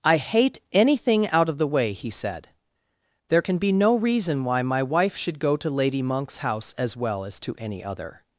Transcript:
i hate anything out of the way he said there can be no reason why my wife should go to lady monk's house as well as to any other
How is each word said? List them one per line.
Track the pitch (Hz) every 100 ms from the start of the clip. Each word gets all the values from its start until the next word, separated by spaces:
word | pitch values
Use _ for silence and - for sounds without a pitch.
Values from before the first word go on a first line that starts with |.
i | 156 160
hate | - 226 262 - _
anything | 185 254 285 - 214 214
out | 165 165
of | 143
the | 151
way | 147 113
he | 98 117
said | - 104 85 - _ _ _ _ _ _ _ _
there | 165
can | 175 180
be | 196
no | 190 208 240
reason | 233 240 170 143
why | 127 127
my | 127 131
wife | 131 160 196 -
should | - 151
go | 147 147
to | 165
lady | 139 135 135
monk's | 127 131 139 -
house | 135 110 - -
as | 123 120
well | 120 98
as | 98 -
to | - -
any | 110 95
other | 98 90 82 - _